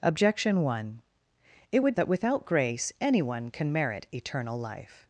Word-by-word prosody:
Objection 200 +2 +3
one: 115 -4 -4 0.7
It 250 +5 +5
would 275 -2 +2
that 170 - +2
without 225 +10 +1
grace 130 -7 +1
anyone 130 - +1
can 150 +4 -3
merit 155 -3 -1
eternal 120 -1 -5
life. 110 -2 -11
150 Hz, 140 wpm, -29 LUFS, -, 0.7 s, It